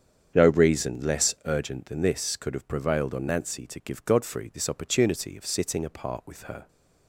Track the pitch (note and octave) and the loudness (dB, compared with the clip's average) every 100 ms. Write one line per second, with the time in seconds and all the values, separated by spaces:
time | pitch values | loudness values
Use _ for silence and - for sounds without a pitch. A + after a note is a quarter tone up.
0 | _ _ _ E2+ E2+ D#2 E2 D2+ C2 B1 | _ _ _ 8 8 8 6 4 -2 -4
1 | C#2+ D2 - - - D2 C#2+ C2 - D2+ | -2 0 0 -2 -4 -4 -4 -10 -8 0
2 | F2+ D2+ - - - C2+ - D2 D2 D#2 | 0 0 -6 -6 -6 -8 -6 -4 0 0
3 | C2+ B1+ C#2 E2+ - - B1 - - C2+ | 0 -4 -2 -2 -4 -12 -12 -14 -10 -8
4 | - A#2 - - - - - D2 E2 - | 2 2 2 -10 -10 -8 -6 -6 -2 2
5 | A#2 E2+ - G2 - - F2+ F2 D#2+ - | 4 2 -6 -10 -6 -4 -2 -4 -6 -8
6 | C2+ A#1+ - - - A2 - _ _ _ | -8 -8 -10 -18 -14 -14 -14 _ _ _